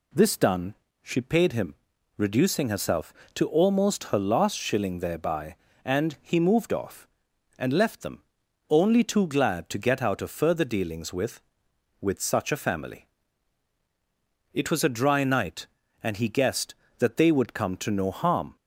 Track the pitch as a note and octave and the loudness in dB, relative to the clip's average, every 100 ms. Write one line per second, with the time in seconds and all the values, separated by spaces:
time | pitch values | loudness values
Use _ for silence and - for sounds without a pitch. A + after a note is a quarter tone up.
0 | _ - G#3+ - A#2 F#2 F2+ - _ _ | _ 2 2 4 0 0 -6 -12 _ _
1 | - B2+ A#2+ D#3+ F3 A#2 F2 - _ _ | -6 -4 0 2 2 0 -4 -8 _ _
2 | _ - G#2 A2 F#3+ - C3 G2+ - E2+ | _ -4 0 2 2 0 -2 -2 -2 -2
3 | - _ - - D#3 D3+ G3 G3 G3+ - | -4 _ -16 -4 0 4 4 4 0 -2
4 | - A2 G2 B2 G3+ - - G#2+ G2 F2+ | -2 -2 2 2 0 -2 -2 -2 -2 -4
5 | F2 E2 E2+ D#2 D#2 - _ _ - C3+ | -6 -4 -4 -6 -8 -16 _ _ -4 -2
6 | D#3 - - E3+ E3+ A3+ - D#2+ - - | -2 -6 -2 2 4 2 0 -6 -6 -16
7 | - _ _ _ _ - B2+ D3 A3 - | -20 _ _ _ _ -6 -2 0 0 -2
8 | - B1+ _ _ _ _ _ D3+ G3+ A#3 | -12 -12 _ _ _ _ _ 4 6 4
9 | - G#3+ F#3 C#3 B2 F2 - G#2 A#2+ C3 | 4 0 0 2 2 0 -6 -2 0 0
10 | A#2 G2 F#2 - D3+ E3+ C#3 G#2+ F2 D#2+ | 0 -2 -6 -2 0 0 -2 -2 -4 -6
11 | D#2 F2+ G#2+ - _ _ _ _ _ _ | -8 -4 -4 -6 _ _ _ _ _ _
12 | G2 F2+ - A#2+ - D3+ - E2+ B1+ - | -4 -4 -2 -2 -2 -4 -2 -4 -8 -14
13 | _ _ _ _ _ _ _ _ _ _ | _ _ _ _ _ _ _ _ _ _
14 | _ _ _ _ _ - C#3+ D#3+ D#3+ A2+ | _ _ _ _ _ -6 -2 0 0 0
15 | C#3 C#3+ C3+ C3 F2+ - - _ _ _ | 0 2 2 0 -2 -8 -20 _ _ _
16 | A2+ G2+ A#2 C3+ B2+ - - - _ _ | -6 -2 -2 2 0 0 -8 -12 _ _
17 | A#2+ - E3 D3 A#2 - G2+ F#2 - G2 | 0 4 4 4 0 -2 -4 -4 -4 -2
18 | F#2+ - F3 C#3 C#2+ - | -2 -2 -2 -2 -4 -14